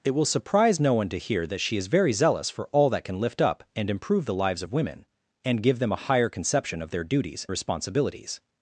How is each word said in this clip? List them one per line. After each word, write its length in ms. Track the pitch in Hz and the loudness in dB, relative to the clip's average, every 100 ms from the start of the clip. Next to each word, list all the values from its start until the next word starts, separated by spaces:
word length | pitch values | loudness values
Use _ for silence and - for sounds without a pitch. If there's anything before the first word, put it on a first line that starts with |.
It 80 | 139 | 0
will 140 | 135 | 0
surprise 540 | 147 131 - 202 226 165 | 0 0 2 4 4 4
no 160 | 143 | 4
one 140 | 117 98 | 4 2
to 100 | 90 | -4
hear 260 | - 101 | -2 -2
that 160 | 82 95 | -2 -4
she 160 | - 104 | -2 -2
is 80 | |
very 260 | 92 165 180 | 0 2 2
zealous 380 | 101 156 90 - | 2 2 2 -4
for 180 | - - | -8 0
all 180 | 147 143 | 2 4
that 140 | 98 | 2
can 160 | - 92 | -4 -4
lift 200 | 117 - | -4 0
up 240 | 139 - - | 0 0 -8
and 140 | - 104 | -4 -2
improve 360 | 101 - 202 | -4 0 0
the 80 | 123 | 0
lives 300 | 95 95 87 | 0 0 -2
of 100 | 87 | -4
women, 320 | 131 113 67 _ _ _ _ | -2 -4 -6 _ _ _ _
and 180 | 131 120 | -2 2
give 180 | 117 123 | 2 2
them 120 | 120 | 0
a 60 | 95 | -2
higher 320 | - 131 117 | 0 2 2
conception 520 | - 85 139 - 82 | -2 -2 -2 -2 -8
of 80 | 80 | -4
their 140 | 90 | -6
duties 420 | 82 139 104 - - | 0 -2 -2 -8 -8
responsibilities. 920 | 92 - 90 - 107 113 - - - _ _ | -6 -4 -6 -2 -2 -2 -6 -14 -14 _ _